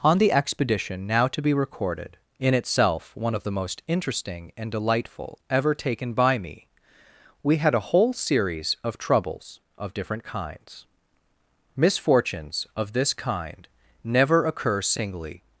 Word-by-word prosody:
On 155 Hz, +4 st, +6 dB
the 210 Hz, 0 st, +5 dB
expedition 115 Hz, -9 st, 0 dB
now 115 Hz, +4 st, +3 dB
to 145 Hz, +3 st, -5 dB
be 150 Hz, 0 st, +3 dB
recorded, 125 Hz, -, -3 dB, 0.2 s
in 130 Hz, 0 st, +3 dB
itself 125 Hz, -, +1 dB
one 115 Hz, 0 st, -2 dB
of 105 Hz, -, -5 dB
the 105 Hz, -, -4 dB
most 95 Hz, -2 st, -5 dB
interesting 115 Hz, -, -3 dB
and 110 Hz, 0 st, -7 dB
delightful 115 Hz, +2 st, -2 dB
ever 135 Hz, +3 st, +2 dB
taken 125 Hz, -4 st, -4 dB
by 125 Hz, +2 st, +4 dB
me, 85 Hz, -6 st, -13 dB, 0.8 s
we 150 Hz, +2 st, +4 dB
had 155 Hz, 0 st, +3 dB
a -, -, +3 dB
whole 210 Hz, +8 st, +4 dB
series 95 Hz, -, 0 dB
of -, -, -4 dB
troubles -, -, -1 dB, 0.2 s
of -, -, -8 dB
different -, -, -6 dB
kinds -, -, -10 dB, 0.9 s
misfortunes 75 Hz, -2 st, +2 dB
of 110 Hz, -1 st, -4 dB
this 135 Hz, +3 st, +2 dB
kind -, -, -6 dB, 0.4 s
never 135 Hz, +8 st, +4 dB
occur 120 Hz, -10 st, -1 dB
singly. 90 Hz, -7 st, -2 dB
120 Hz, 140 wpm, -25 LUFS, 100-145 Hz, 0.9 s, On